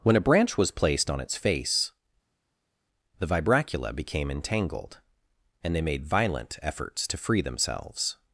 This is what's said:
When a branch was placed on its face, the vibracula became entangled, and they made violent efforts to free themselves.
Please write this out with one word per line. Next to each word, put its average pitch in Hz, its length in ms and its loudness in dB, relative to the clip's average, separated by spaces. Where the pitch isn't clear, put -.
When 113 120 6
a 104 120 4
branch 196 300 6
was 98 140 4
placed 76 400 2
on 69 80 -2
its - 180 -6
face, - 560 -2
the 87 80 -2
vibracula 82 680 0
became 69 380 -4
entangled, 76 720 -4
and 85 100 -2
they 80 80 0
made 71 240 -2
violent 82 560 0
efforts - 460 -6
to 90 100 -6
free 107 240 2
themselves. - 800 -6